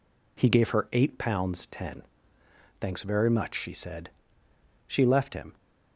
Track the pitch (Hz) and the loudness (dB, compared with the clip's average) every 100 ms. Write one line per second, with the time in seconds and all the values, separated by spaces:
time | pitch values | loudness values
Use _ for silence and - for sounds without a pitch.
0 | _ _ _ - 123 117 113 110 - - | _ _ _ 0 4 4 4 0 0 0
1 | 143 - 117 98 92 92 - - 85 - | 0 -2 -4 -2 -2 -4 -8 -10 -10 -10
2 | - _ _ _ _ _ _ _ 95 90 | -18 _ _ _ _ _ _ _ -6 -6
3 | 98 104 117 117 - - - 87 87 82 | -2 2 4 2 0 -8 -8 -8 -8 -10
4 | 85 _ _ _ _ _ _ _ _ - | -12 _ _ _ _ _ _ _ _ 2
5 | 123 135 - 80 78 _ _ _ _ | 4 4 0 -10 -12 _ _ _ _